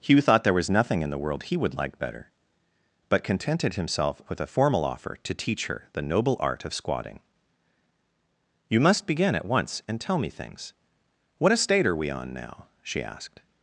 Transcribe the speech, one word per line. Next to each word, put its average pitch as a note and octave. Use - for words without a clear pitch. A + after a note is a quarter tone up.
Hugh C#3+
thought A2+
there F#2
was E2
nothing G2
in D2
the C#2+
world C#2+
he -
would F#2
like C#2
better, A1+
but G2
contented C#3
himself D2
with -
a D2
formal B2+
offer -
to -
teach -
her -
the D2
noble G#2
art C2+
of D#2
squatting. A1+
"You A2
must E3+
begin D#3+
at D#2+
once A2
and A2
tell F#3+
me G#2
things. -
What F3
estate G3+
are F2
we D#2
on B1+
now?" B1
she -
asked. -